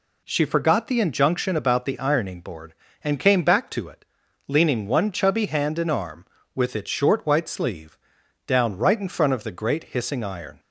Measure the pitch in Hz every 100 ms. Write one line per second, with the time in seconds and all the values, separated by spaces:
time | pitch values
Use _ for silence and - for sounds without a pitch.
0 | _ _ - - 147 151 143 190 - 240
1 | 190 - 143 170 - 170 123 123 139 131
2 | 135 143 98 90 90 82 80 _ _ _
3 | 151 147 196 196 165 208 - - 85 -
4 | _ _ _ _ - 143 165 117 98 135
5 | 208 - 196 202 208 147 147 156 170 123
6 | 85 78 - _ _ - 120 110 - -
7 | 143 208 - 147 160 - 147 82 78 _
8 | _ _ _ _ - 127 117 92 131 208
9 | 196 - 143 123 110 87 110 160 - 131
10 | - 131 104 90 76 71 _